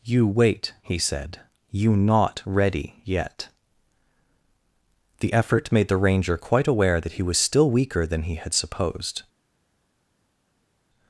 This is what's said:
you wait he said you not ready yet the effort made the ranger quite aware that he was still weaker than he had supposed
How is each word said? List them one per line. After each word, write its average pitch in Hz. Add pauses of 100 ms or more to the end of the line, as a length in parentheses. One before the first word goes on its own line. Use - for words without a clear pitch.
you 117
wait 107
he -
said 76 (300)
you 107
not 104
ready 98
yet - (1700)
the 101
effort 113
made 107
the 95
ranger 95
quite 123
aware 98
that 82
he 98
was 87
still 143
weaker 117
than 80
he 82
had -
supposed - (1900)